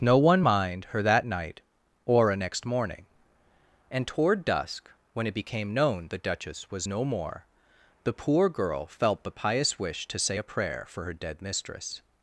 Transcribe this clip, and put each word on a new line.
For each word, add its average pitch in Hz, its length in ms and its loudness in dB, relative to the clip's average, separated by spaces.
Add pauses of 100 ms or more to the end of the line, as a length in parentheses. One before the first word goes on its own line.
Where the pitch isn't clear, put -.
No 123 140 6
one 170 240 6
mind 95 460 2
her 107 160 -4
that 110 240 4
night 87 340 -6 (460)
or 117 260 6
a 98 40 0
next 92 280 -6
morning; 120 420 -4 (840)
and 131 160 -2
toward 180 380 0
dusk, - 440 -2 (220)
when 113 140 -4
it 104 80 -2
became 104 400 -4
known 113 340 0
the 92 100 -8
Duchess - 540 -6
was 95 160 -6
no 98 180 -4
more, 113 440 -6 (560)
the 123 100 0
poor 175 380 2
girl 82 340 -2
felt - 380 0
the 95 80 -8
pious 120 480 -2
wish 85 300 -6
to 107 100 -6
say 101 200 -2
a 107 60 -4
prayer 82 460 -4
for 90 160 -10
her 87 100 -6
dead 80 260 -10
mistress. - 600 -10 (220)